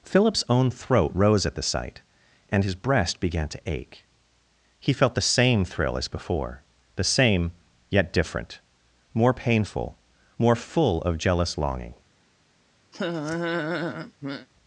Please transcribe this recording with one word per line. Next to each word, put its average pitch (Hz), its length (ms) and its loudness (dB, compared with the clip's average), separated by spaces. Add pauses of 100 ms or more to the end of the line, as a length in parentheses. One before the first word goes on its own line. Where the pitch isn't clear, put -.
Philip's 208 460 2
own 123 220 4
throat 101 440 2
rose 101 300 4
at 76 100 -4
the 73 80 -8
sight, - 380 -6 (480)
and 98 160 0
his 95 100 -2
breast 113 460 0
began 80 280 -2
to - 180 -12
ache. - 380 -8 (760)
He - 140 -2
felt 127 220 2
the 104 60 0
same 123 440 2
thrill 65 320 -2
as 65 120 -6
before 65 540 -6 (320)
the 95 100 -4
same, 95 480 2 (380)
yet 95 220 2
different, - 460 -4 (540)
more 117 200 4
painful, 107 640 -2 (420)
more 117 160 4
full 117 480 0
of 85 140 0
jealous 87 420 0
longing. 64 360 -4 (2750)